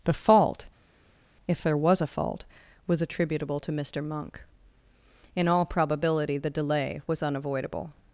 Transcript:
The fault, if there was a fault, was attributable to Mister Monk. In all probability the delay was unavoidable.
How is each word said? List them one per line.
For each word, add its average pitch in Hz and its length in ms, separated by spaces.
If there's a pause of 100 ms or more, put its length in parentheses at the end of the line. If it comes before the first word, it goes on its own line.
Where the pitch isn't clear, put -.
The 165 100
fault, - 520 (800)
if 170 160
there 151 140
was 170 240
a 151 80
fault, - 340 (460)
was 165 120
attributable 151 600
to 160 120
Mister 147 300
Monk. 151 380 (960)
In 175 100
all 175 180
probability 151 760
the 147 120
delay 147 560
was 160 140
unavoidable. 139 760 (200)